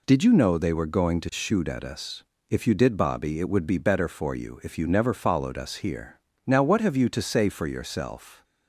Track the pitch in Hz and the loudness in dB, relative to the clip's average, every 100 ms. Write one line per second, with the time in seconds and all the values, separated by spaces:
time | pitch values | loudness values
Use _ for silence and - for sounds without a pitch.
0 | - 135 214 220 101 85 85 80 80 95 | 4 4 8 6 6 4 0 0 -2 0
1 | 87 85 - - - 101 76 60 64 - | 2 0 -2 -8 -2 -2 -2 -8 -10 -12
2 | - - _ _ _ 110 - 95 127 95 | -14 -14 _ _ _ -2 0 4 2 2
3 | 80 62 76 78 90 98 80 90 90 95 | -2 -2 -4 -4 0 0 0 0 2 0
4 | 82 - 76 64 57 60 - - 82 98 | -2 -4 -6 -4 -8 -12 -10 -4 0 2
5 | 123 - 110 82 67 65 64 - 101 60 | 0 0 0 0 -2 -8 -10 -8 -6 -8
6 | 57 - _ _ - 135 139 220 214 131 | -12 -20 _ _ 0 2 4 2 2 2
7 | 120 - - 123 104 - 80 64 - - | 0 0 -2 0 0 -2 -6 -6 -8 -8
8 | 64 57 - - _ _ | -8 -10 -18 -20 _ _